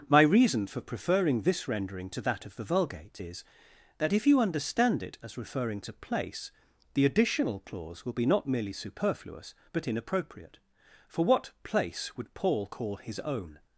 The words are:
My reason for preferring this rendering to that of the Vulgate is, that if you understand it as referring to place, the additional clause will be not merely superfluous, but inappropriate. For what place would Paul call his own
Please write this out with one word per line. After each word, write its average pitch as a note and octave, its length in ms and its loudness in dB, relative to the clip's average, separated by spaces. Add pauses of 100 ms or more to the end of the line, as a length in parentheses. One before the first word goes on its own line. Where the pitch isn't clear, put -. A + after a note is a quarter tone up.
My D3 140 8
reason D#3 460 6
for A#2 140 -6
preferring D#3+ 600 0
this F3+ 260 0
rendering F#2+ 440 -4
to A2+ 100 -6
that A2+ 240 -2
of G2+ 100 -14
the A2+ 80 -8
Vulgate G#2 580 -2
is, F2+ 260 -10 (540)
that D#3+ 140 0
if G#3+ 140 2
you C#4+ 140 8
understand F#3 640 0
it - 200 -10
as A2+ 140 -12
referring A2+ 440 -4
to - 120 -12
place, - 580 -6 (440)
the C#3 100 4
additional C#3+ 560 2
clause E2+ 440 -10
will A#2+ 80 -4
be A#2+ 140 0
not G3 200 2
merely A#2 260 -2
superfluous, - 840 -6 (180)
but E3 140 -2
inappropriate. A2+ 720 -6 (480)
For - 180 0
what B3+ 260 2 (120)
place - 540 -4
would - 180 -10
Paul A#2 320 0
call G#2 300 -6
his - 240 -10
own G2+ 380 -6 (180)